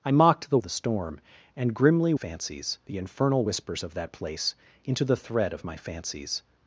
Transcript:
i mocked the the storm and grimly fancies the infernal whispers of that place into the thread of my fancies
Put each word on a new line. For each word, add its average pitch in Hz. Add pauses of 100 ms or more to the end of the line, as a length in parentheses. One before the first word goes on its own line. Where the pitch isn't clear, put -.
i 135
mocked 160
the 143
the 90
storm 104 (340)
and 123
grimly 165
fancies 82
the 98
infernal 127
whispers 101
of 82
that 85
place - (260)
into 135
the 127
thread 110
of 80
my 82
fancies 78 (240)